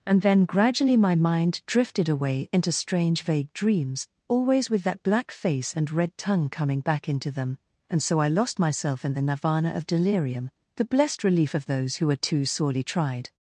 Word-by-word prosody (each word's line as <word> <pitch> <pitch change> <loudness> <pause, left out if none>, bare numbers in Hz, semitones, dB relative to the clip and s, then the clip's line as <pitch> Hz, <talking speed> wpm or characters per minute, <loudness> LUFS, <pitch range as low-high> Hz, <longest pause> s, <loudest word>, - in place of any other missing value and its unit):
And 195 -1 +4
then 195 -1 +5
gradually 245 +8 +3
my 195 -5 +5
mind 165 +1 +2
drifted 235 -8 +1
away 140 -2 -1
into 180 -2 +2
strange 165 0 0
vague 150 -4 -2
dreams, 145 -11 -1 0.2
always 255 0 +2
with 215 -4 0
that 185 0 -3
black 215 +6 +1
face 135 -10 -3
and 155 -1 -2
red 170 +2 -1
tongue 190 -8 0
coming 140 -2 -2
back 150 +1 -2
into 145 0 -3
them, 130 -1 -5 0.3
and 165 -4 0
so 155 +4 +1
I 150 - +3
lost 205 +12 0
myself 150 -5 -1
in 140 - -1
the 140 - -4
nirvana 155 +4 0
of 160 - -5
delirium, 165 -9 0 0.3
the 235 - 0
blessed 275 +2 +1
relief 170 -7 +2
of 150 -4 -3
those 130 -1 -2
who 160 - 0
are 145 - +3
too 140 +1 -1
sorely 135 -1 -1
tried. 130 -5 -3
165 Hz, 190 wpm, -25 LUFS, 140-195 Hz, 0.3 s, then